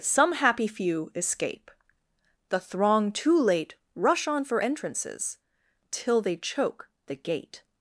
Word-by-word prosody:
Some 295 +5 +5
happy 245 -6 +3
few 175 -7 -3
escape: 180 - -2 0.8
the 185 - +1
throng 205 +3 +2
too 320 +10 +4
late 180 - +1 0.2
Rush 330 -1 +2
on 290 -2 0
for 235 -6 0
entrances, 260 +9 -3 0.5
till 235 -2 +1
they 185 -5 -2
choke 270 +10 -3 0.2
the - - -7
gate. - - -7
220 Hz, 130 wpm, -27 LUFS, 185-285 Hz, 0.8 s, Some